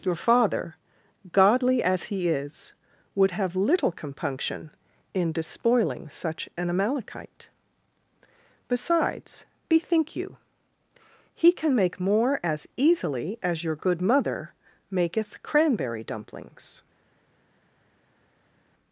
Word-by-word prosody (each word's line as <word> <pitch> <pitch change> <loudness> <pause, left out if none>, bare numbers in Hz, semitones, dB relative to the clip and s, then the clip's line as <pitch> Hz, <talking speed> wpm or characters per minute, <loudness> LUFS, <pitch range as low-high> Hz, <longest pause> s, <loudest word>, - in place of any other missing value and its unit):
Your 180 -2 0
father, 225 -5 +2 0.5
godly 245 +7 +5
as 185 -1 +1
he 190 -4 -2
is, 145 -2 -4 0.4
would 195 -1 +4
have 185 -1 -2
little 210 - +2
compunction 140 -1 -5 0.4
in 175 -4 0
despoiling 175 +3 0
such 160 +2 -6
an 175 0 -2
Amalekite. 210 +7 -3 1.2
Besides, 325 +7 -1 0.2
bethink 325 -1 +2
you, - - -6 1.0
he 340 +1 +7
can 315 -6 0
make 185 -5 +1
more 220 +9 +2
as 155 -3 -2
easily 210 - +1
as 175 -2 -1
your 160 -1 -1
good 180 +2 -1
mother 245 +10 +1 0.4
maketh 190 +3 -2
cranberry 225 - +1
dumplings. 110 -1 -11
190 Hz, 100 wpm, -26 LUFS, 165-245 Hz, 1.2 s, he